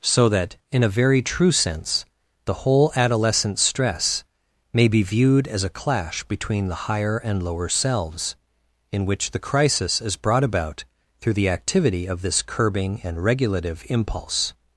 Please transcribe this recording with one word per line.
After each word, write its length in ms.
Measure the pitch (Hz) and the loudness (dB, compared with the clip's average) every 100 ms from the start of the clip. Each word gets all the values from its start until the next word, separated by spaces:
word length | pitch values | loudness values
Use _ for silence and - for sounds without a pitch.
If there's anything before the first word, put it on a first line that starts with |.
So 280 | - - 117 | 2 4 4
that, 260 | 101 87 - _ | 4 -2 -8 _
in 120 | 131 | 0
a 60 | 117 | 2
very 320 | 101 127 135 | 2 2 2
true 300 | - - 180 | 0 2 2
sense, 540 | 151 - 80 - - - _ _ _ | 4 0 -4 -4 -6 -6 _ _ _
the 200 | - 95 | -6 -2
whole 260 | 131 135 151 | 2 4 4
adolescent 640 | 131 123 117 110 - 107 95 | 4 2 2 2 0 -2 0
stress 640 | - - 127 80 - - _ _ _ _ _ | -2 0 -2 0 -4 -4 _ _ _ _ _
may 140 | 117 117 | 2 4
be 160 | 110 | 4
viewed 440 | 95 107 131 135 135 | 2 2 4 4 2
as 160 | 104 | -4
a 60 | 95 | -4
clash 540 | - - 117 82 - | -4 -4 -4 -4 -10
between 460 | - 104 - 107 95 | -8 -8 -2 -2 -2
the 180 | 92 - | -4 -4
higher 280 | 107 104 110 | -2 -2 -2
and 260 | 113 98 | -2 -2
lower 260 | 87 85 87 | -2 -4 -2
selves 640 | - 135 120 80 80 - - _ _ _ _ _ | -2 0 -2 -4 -6 -8 -10 _ _ _ _ _
in 160 | 101 95 | -4 -2
which 240 | 101 - | -2 -4
the 80 | 101 | -6
crisis 600 | - 139 147 - 87 - | -2 2 2 2 -2 -2
is 160 | 113 | -4
brought 280 | - 107 123 | -2 0 2
about 400 | 139 95 78 - - _ _ _ | 2 0 -2 -8 -18 _ _ _
through 140 | - | -2
the 160 | 104 95 | 2 2
activity 560 | 87 - 190 147 90 | 0 0 2 2 0
of 160 | 90 90 | -4 -4
this 220 | 92 - | -2 -2
curbing 580 | - - 113 98 95 101 | -2 0 0 2 -2 -4
and 200 | 90 82 | -6 0
regulative 600 | 95 131 120 95 85 82 - | 0 2 0 0 -4 -8 -2
impulse. 680 | 120 110 - - - - - _ | -2 0 -4 -4 -4 -4 -8 _